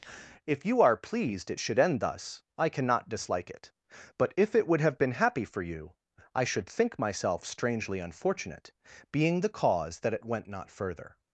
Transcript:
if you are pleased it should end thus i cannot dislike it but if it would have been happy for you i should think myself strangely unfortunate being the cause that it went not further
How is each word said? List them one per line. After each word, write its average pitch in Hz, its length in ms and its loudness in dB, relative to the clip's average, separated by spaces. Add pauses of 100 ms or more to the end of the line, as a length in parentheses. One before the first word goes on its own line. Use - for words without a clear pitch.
(460)
if 143 180 -2
you 233 160 4
are 120 160 8
pleased 139 540 -4
it - 80 -4
should 110 180 0
end 147 220 4
thus - 420 -6 (160)
i 160 120 0
cannot 123 380 0
dislike 95 440 -4
it - 200 -18 (460)
but 127 180 2
if 214 200 2
it 220 100 4
would 160 160 2
have 151 160 2
been 131 140 2
happy 139 340 0
for - 160 -6
you 82 320 -8 (400)
i 131 100 0
should 110 240 -4
think - 300 -2
myself 101 480 -2
strangely 110 540 -4
unfortunate 87 720 -6 (400)
being 165 300 2
the 208 80 -2
cause 87 500 0
that 110 160 0
it - 100 -10
went 113 220 -4
not 98 240 -10
further - 480 -8 (160)